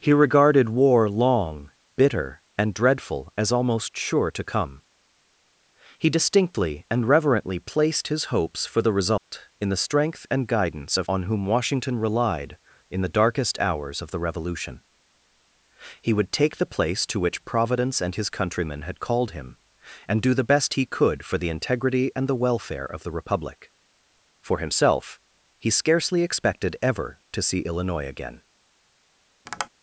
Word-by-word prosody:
He 145 - +5
regarded 145 -2 +7
war 120 -1 +5
long, 100 - +1 0.3
bitter, 130 - +1 0.2
and 105 0 +1
dreadful 125 - 0
as 110 +2 +1
almost 120 -2 0
sure - - 0
to - - -6
come. 70 0 -4 1.2
He 160 - +3
distinctly 160 - +1
and 115 0 0
reverently 130 - +3
placed 155 - 0
his 150 0 -1
hopes 80 - -1
for 115 - 0
the 115 - +2
result 100 -3 -2
in 100 - -1
the 95 - -1
strength 150 - 0
and 135 -3 0
guidance 85 - 0
of - - -1
On 95 -1 -1
whom 100 +1 -2
Washington 125 +4 0
relied 110 -10 -1 0.3
in 95 - -4
the 90 -3 -4
darkest 115 +3 +2
hours 75 -5 -2
of - - -11
the - - -4
Revolution. 85 0 -5 1.2
He 115 - +1
would 105 -3 0
take 150 +1 +2
the - - -2
place - - 0
to - - -2
which - - -2
Providence 125 +3 0
and 90 0 -3
his 105 -2 -2
countrymen 80 -5 -4
had 90 +4 -10
called 120 -1 -1
him, 65 -7 -14 0.5
and 110 +2 +1
do 130 +2 +3
the 130 -1 -1
best 145 -1 +4
he 135 - +1
could - - 0
for - - -2
the 85 - -3
integrity 130 - 0
and 135 +1 -2
the 130 -3 0
welfare 120 -4 -2
of - - -11
the - - -7
Republic. - - -6 0.7
For - - -2
himself, - - +1 0.4
he 115 - -2
scarcely 165 +8 +3
expected 175 - -1
ever - - -2
to - - -3
see 95 - +1
Illinois 85 -3 -4
again." 70 - -11
115 Hz, 155 wpm, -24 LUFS, 90-130 Hz, 1.2 s, regarded